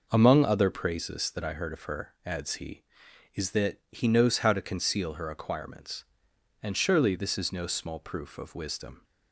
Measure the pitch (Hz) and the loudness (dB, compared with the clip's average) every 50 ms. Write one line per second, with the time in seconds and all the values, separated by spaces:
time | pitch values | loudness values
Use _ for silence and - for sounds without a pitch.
0 | _ _ - 110 113 120 139 151 143 - 107 98 101 95 - - - 87 85 85 | _ _ 4 8 8 10 10 8 6 4 4 4 2 2 2 -2 -4 -4 -4 -4
1 | - - - - - - - - 80 78 78 80 85 80 - - - - 76 76 | -6 -8 -8 -8 -8 -6 -6 -6 -6 -6 -6 -6 -8 -8 -8 -10 -8 -8 -8 -8
2 | - - _ _ _ 92 87 78 73 - - - 71 73 - - _ _ _ _ | -8 -12 _ _ _ -8 -8 -6 -6 -8 -8 -8 -8 -12 -12 -14 _ _ _ _
3 | - - - - _ _ _ - 95 - - 107 101 98 - _ _ _ - - | -20 -20 -20 -20 _ _ _ -6 -6 0 0 0 0 0 -2 _ _ _ -6 -2
4 | - 113 110 117 120 123 - - - 110 101 98 - - 92 90 - - - 104 | 2 4 6 6 6 4 2 4 2 2 2 2 -2 -6 -6 -4 -4 -2 -2 -2
5 | 92 80 78 82 85 78 78 - - - 85 78 76 - - - - - - - | -4 -4 -6 -6 -8 -8 -8 -10 -6 -6 -6 -6 -8 -12 -16 -18 -14 -14 -14 -14
6 | _ _ _ _ _ _ _ _ _ _ _ _ - 104 98 - - - 190 165 | _ _ _ _ _ _ _ _ _ _ _ _ -8 -6 -2 -2 0 2 4 4
7 | 135 104 92 87 98 - - - 87 - - 90 85 85 - - - 85 82 78 | 4 4 2 0 -4 -6 -4 -4 -4 -4 -4 -6 -6 -4 -6 -6 -6 -8 -10 -10
8 | _ - - 82 71 - - - 69 69 - 82 80 73 - - - 60 65 - | _ -8 -8 -8 -8 -8 -12 -14 -14 -10 -8 -8 -8 -8 -8 -10 -10 -14 -16 -20
9 | _ _ _ _ _ _ | _ _ _ _ _ _